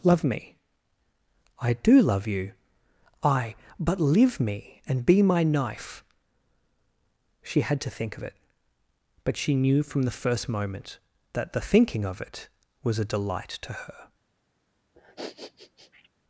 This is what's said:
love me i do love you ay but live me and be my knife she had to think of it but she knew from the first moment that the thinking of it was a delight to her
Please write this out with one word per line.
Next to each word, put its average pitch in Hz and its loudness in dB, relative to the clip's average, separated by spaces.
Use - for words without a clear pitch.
love 175 4
me - -4
i 120 0
do 247 6
love 104 0
you 98 -6
ay 127 0
but 175 -2
live 185 4
me 104 -6
and 127 -2
be 185 6
my 180 4
knife 139 -2
she - 0
had 143 -2
to 123 -6
think - -8
of 113 -12
it 107 -10
but - -2
she - 0
knew 135 2
from 143 -2
the 123 -2
first - -4
moment 101 -6
that - -8
the 117 -4
thinking 202 2
of 92 -8
it - -14
was 110 -2
a 110 -2
delight 101 -6
to - -14
her - -16